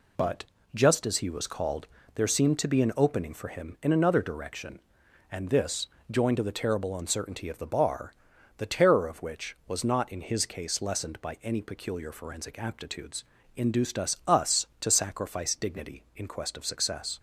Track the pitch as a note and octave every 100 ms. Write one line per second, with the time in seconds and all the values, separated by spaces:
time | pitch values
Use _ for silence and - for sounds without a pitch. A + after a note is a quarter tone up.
0 | _ - F2+ - - _ _ G#2+ C3+ D#3+
1 | A2+ G2 F#2+ D2+ - - D#2+ D2+ - -
2 | - - G#2+ - C#3+ D3+ D3 C3+ A#2 A#2+
3 | C#3+ - D#2+ - E2+ - E2 - C#3 D#3+
4 | E3+ E3+ F2+ D2+ D2 - - - _ _
5 | _ _ _ F#2+ F#2 C3+ F2+ - - -
6 | - A#2+ B2 A#2+ G2+ - A#2 G#2+ F#2+ F#2+
7 | F2 G#2+ G2 F#2+ F2 D#2 D#2 C3 B2+ C2
8 | - _ _ _ - - A2 - F3+ C3
9 | E2 D#2+ E2 D#2 - - - F#2 A#2 B2
10 | A#2+ F#2+ - A2+ - - E2+ - G2 F#2+
11 | D#2+ D#2 D#2+ D#2+ A2+ A2+ - G2 - F2+
12 | D#2 - D#2 D#2+ - - A2+ - - -
13 | C#2 - - _ _ - A#2+ A#2 A#2+ -
14 | F2+ - - D3+ D#2+ - - _ A2+ -
15 | G2 - G2 F2+ E2+ - G#2 F2 D2+ C2+
16 | _ - G2+ - D#2 - - - - D#2
17 | - -